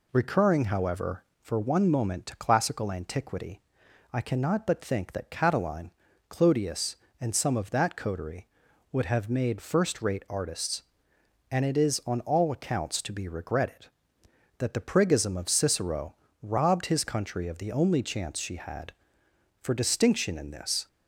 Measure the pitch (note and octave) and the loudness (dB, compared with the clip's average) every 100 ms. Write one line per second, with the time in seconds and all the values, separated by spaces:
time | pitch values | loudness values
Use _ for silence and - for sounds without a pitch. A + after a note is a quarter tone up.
0 | _ B2+ B2 - G3+ D#3+ A2 G2+ F#2 F2+ | _ 2 4 4 4 4 2 0 0 -2
1 | F2+ F2+ _ _ - A2+ G#2+ E3 G3 C#3+ | -4 -6 _ _ -4 -2 0 2 4 4
2 | G2+ F2+ - - - A2+ - - G#2+ F#2 | 2 -2 -8 -8 4 4 4 -4 -4 -4
3 | F2 C#3 - F2+ E2+ F#2 _ _ _ _ | -4 -6 -6 -8 -8 -14 _ _ _ _
4 | _ B2 - B2+ C#3 G#3+ - E3+ - A#2+ | _ -6 -2 -2 0 0 0 -2 -2 -2
5 | F2 - - - E3 D3+ E2 D2+ F2 _ | -2 -8 -8 0 2 2 -2 -8 -12 _
6 | _ _ _ - E3+ C3+ F#2+ D#2+ - - | _ _ _ 4 4 4 -2 -4 -6 -8
7 | _ _ A#2 - D3 A#2+ G2 B2 F3 - | _ _ -4 0 2 0 0 0 0 0
8 | G#2+ F2+ D#2 E2 - _ _ _ _ C3 | -4 -4 -6 -10 -16 _ _ _ _ -4
9 | B2 A#2+ G#2 B2+ B2+ A2 - D#3+ F3+ - | 0 0 0 0 0 -2 0 0 0 0
10 | A2 G2 - G2 F2 E2 - - _ _ | -2 -2 -4 -6 -6 -6 -6 -6 _ _
11 | _ _ _ _ _ C3 C3+ C#3 D3+ C3 | _ _ _ _ _ 0 2 4 2 2
12 | - A#2+ - D#3 E3 B2 - G#2+ E2 - | -2 -4 0 2 2 -2 -2 -2 -2 -6
13 | - G2+ F#2 E2 - B2 A#2+ - - _ | -6 -8 -6 -8 -2 0 0 -6 -20 _
14 | _ _ _ _ _ _ B2 A#2+ - F#3 | _ _ _ _ _ _ -4 -4 2 4
15 | G3 C3 G2+ F#2 F#2 - D3 - F2+ D2+ | 6 4 4 -4 0 2 2 2 0 -4
16 | D2+ _ _ _ G#2+ A2+ D#3 F3+ - D#3+ | -6 _ _ _ -2 2 4 2 0 -2
17 | - A2 G2+ F#2 F2 D#2 G#2 B2+ F#3 D#3+ | 0 -2 -2 -4 -6 -6 -4 2 2 2
18 | G#2 A2 E2 - - F2+ - D2+ - _ | 0 -4 -4 -6 -8 -8 -10 -10 -12 _
19 | _ _ _ _ _ _ - A#2+ A#2+ - | _ _ _ _ _ _ -4 0 0 4
20 | A#3+ - - D#2+ C#2+ - - - - _ | 4 4 -2 -6 -8 -10 -4 -4 -6 _